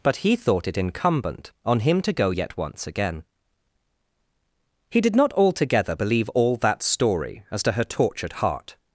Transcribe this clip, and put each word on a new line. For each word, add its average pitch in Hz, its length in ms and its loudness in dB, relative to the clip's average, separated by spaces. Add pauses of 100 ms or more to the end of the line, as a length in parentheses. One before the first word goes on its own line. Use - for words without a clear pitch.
But 135 140 0
he 214 180 2
thought 101 320 0
it 92 100 -4
incumbent 92 720 -2 (140)
on 117 160 2
him 165 200 2
to 196 120 -4
go 98 180 0
yet 90 280 -4
once - 300 -8
again. 90 360 -4 (1700)
He 233 120 2
did 214 140 2
not 277 180 4
altogether 131 640 2
believe 107 360 0
all 123 280 2
that 110 260 0
story 90 680 -2
as 104 120 -6
to 120 80 2
her 117 120 -2
tortured - 500 -2
heart. - 420 -4 (180)